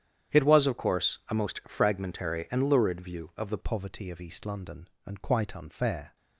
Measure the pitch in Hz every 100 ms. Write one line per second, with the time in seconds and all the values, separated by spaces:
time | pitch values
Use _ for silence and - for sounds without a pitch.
0 | _ _ _ 147 139 151 139 120 107 90
1 | - - - 110 104 - - - 107 98
2 | 92 - 85 82 82 127 139 139 104 90
3 | 87 85 80 - 107 101 - 110 95 -
4 | 95 87 87 - 107 101 90 78 85 _
5 | - 101 - 120 107 87 78 - 123 82
6 | 73 _ _